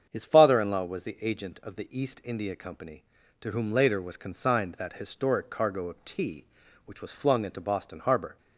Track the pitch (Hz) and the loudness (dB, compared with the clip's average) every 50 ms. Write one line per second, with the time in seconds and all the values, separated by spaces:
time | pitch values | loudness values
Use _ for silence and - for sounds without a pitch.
0 | _ _ - 110 - - - 156 156 139 131 113 104 101 101 95 92 87 92 90 | _ _ -12 -12 -2 8 10 10 10 10 8 4 4 2 0 -2 -2 -4 -6 -8
1 | - 110 - - 107 113 107 - 104 92 90 - - 110 95 - 101 - 127 127 | -8 -10 -10 -6 -4 -4 -4 -4 -6 -10 -10 -12 -14 -12 -10 -10 -12 -8 -6 -6
2 | 135 127 - - _ 120 117 110 107 98 90 _ - 92 82 _ 82 82 78 - | -6 -6 -8 -12 _ -8 -6 -4 -4 -6 -6 _ -10 -12 -12 _ -14 -16 -16 -18
3 | _ _ _ _ _ _ _ _ - 113 98 117 113 104 107 127 139 131 104 98 | _ _ _ _ _ _ _ _ -10 -6 -4 -2 -2 0 2 4 4 4 2 0
4 | 90 90 85 - - 98 90 - - 135 123 113 101 90 87 - 95 87 - - | -4 -8 -12 -12 -12 -12 -12 -2 0 2 2 2 0 -4 -6 -8 -10 -10 -8 -12
5 | 104 - - _ 135 135 127 101 - - - - 113 104 95 95 87 87 85 _ | -12 -12 -8 _ -2 0 0 -2 -2 -8 -4 -2 -2 -2 -2 -4 -6 -8 -10 _
6 | _ - - - 180 107 80 71 _ _ _ _ _ - _ _ _ - 101 - | _ -10 -6 -4 -4 -4 -6 -10 _ _ _ _ _ -20 _ _ _ -20 -16 -14
7 | - 90 - - - 143 131 117 104 92 - 95 85 101 101 98 - - 82 78 | -14 -16 -14 -2 2 2 2 2 0 -4 -8 -8 -2 -2 -2 -2 -2 -8 -16 -6
8 | - 131 131 107 80 76 - _ _ _ _ | 0 0 0 0 0 -8 -14 _ _ _ _